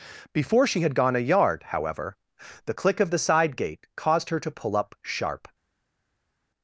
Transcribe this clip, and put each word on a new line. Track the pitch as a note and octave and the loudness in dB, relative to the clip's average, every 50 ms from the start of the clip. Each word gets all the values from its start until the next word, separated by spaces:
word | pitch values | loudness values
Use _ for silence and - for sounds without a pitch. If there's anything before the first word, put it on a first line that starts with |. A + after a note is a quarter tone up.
| - - - - - - _ | -20 -20 -20 -20 -20 -4 _
Before | D3+ C#3 - A3 A#3+ C#4 | -2 0 4 4 4 4
she | A3+ - F#3 | 4 2 0
had | D#3 D#3 C3 | 0 0 2
gone | C3 B2+ B2+ B2+ | 2 2 2 2
a | B2 A#2+ | 0 2
yard, | B2+ F3 G3 E3 G2+ E2 D#2+ | 2 4 4 4 4 2 -2
however, | - - - D#2 D#2 D#2+ D#2 - D2 F#2+ - _ _ _ _ _ - - - - _ | -6 -6 -4 -2 -2 -2 -4 -4 -8 -8 -10 _ _ _ _ _ -20 -20 -20 -12 _
the | - | -8
click | A2 - - G3+ F#3+ - | -8 0 0 0 2 2
of | G3+ E3+ | 0 0
the | F3 | 0
side | E3+ - - D#3+ D#3+ E3 D#3+ B2+ | -2 2 2 4 4 2 2 0
gate | - G#2 D#2+ D#2 - _ _ _ | -4 -6 -6 -6 -10 _ _ _
caused | - - D#3+ D#3+ E3 - - | -4 0 0 0 0 0 -2
her | E3 D#3+ | -6 -4
to | - D#3+ | -4 -6
pull | C#3 - - A2 G2+ | -10 -6 -6 -2 0
up | G#2 G2+ _ - _ | 0 -2 _ -10 _
sharp. | - - - - A2 D#2 C#2+ - - - _ _ _ _ _ _ _ _ _ _ _ _ _ _ _ _ _ _ _ _ _ _ | -12 -10 -6 -4 -4 -4 -4 -6 -12 -20 _ _ _ _ _ _ _ _ _ _ _ _ _ _ _ _ _ _ _ _ _ _